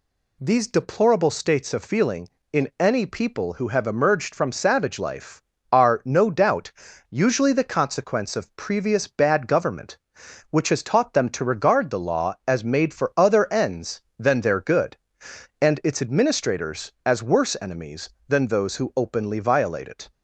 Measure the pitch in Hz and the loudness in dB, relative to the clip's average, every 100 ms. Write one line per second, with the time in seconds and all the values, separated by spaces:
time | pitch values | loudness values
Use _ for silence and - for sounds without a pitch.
0 | _ _ _ _ 135 240 214 170 - - | _ _ _ _ -2 0 0 -2 -2 2
1 | 220 220 165 - - 147 - 117 - 214 | 2 4 2 0 0 0 -2 -8 -4 0
2 | 156 87 87 _ _ 151 135 _ 185 254 | 0 -2 -10 _ _ -2 -2 _ 0 2
3 | 196 - 233 - 87 87 135 131 110 110 | -4 -4 -6 -4 -6 -4 -2 -2 -2 0
4 | 165 196 - - 143 - - 262 147 - | 2 2 -4 -6 -6 0 0 0 -2 -4
5 | 82 67 - - _ _ _ 127 123 117 | -8 -8 -16 -20 _ _ _ 4 6 4
6 | 127 151 220 160 196 95 - _ - - | 2 2 2 2 2 0 -6 _ -20 -20
7 | _ 113 220 240 277 254 - 170 139 - | _ 0 0 2 2 2 0 -2 -2 -4
8 | - 120 101 117 - - - 202 202 208 | -4 -4 -4 -6 -8 -16 -4 -2 0 0
9 | - - 147 156 120 151 175 87 - - | -2 0 4 2 2 0 0 -8 -14 -20
10 | _ _ - - _ 156 - 151 - 220 | _ _ -20 -20 _ 0 2 -2 2 0
11 | 240 143 123 - 123 113 143 254 180 101 | 2 0 0 -2 -4 0 2 2 0 -4
12 | 87 82 85 - - 127 113 135 156 - | -2 -2 -2 -2 -2 -2 0 0 -2 -2
13 | 131 - 196 214 202 220 143 85 - - | -2 4 4 4 2 -2 -2 -4 -12 -16
14 | _ - 117 131 110 98 - 165 92 - | _ -2 0 2 2 0 2 0 0 -8
15 | _ _ - - - _ 151 151 160 - | _ _ -20 -20 -20 _ 2 2 -2 -2
16 | 120 143 285 - - 92 80 - - _ | -2 0 0 0 -4 -4 -6 -8 -14 _
17 | 127 123 113 220 269 - 98 85 78 76 | -2 0 2 0 2 -4 -8 -10 -12 -14
18 | - _ _ 139 123 107 98 - 127 - | -18 _ _ 0 2 0 0 -4 -4 -2
19 | 117 117 104 107 107 139 101 78 64 - | -2 -4 -4 -4 0 0 0 -6 -10 -18
20 | - _ | -20 _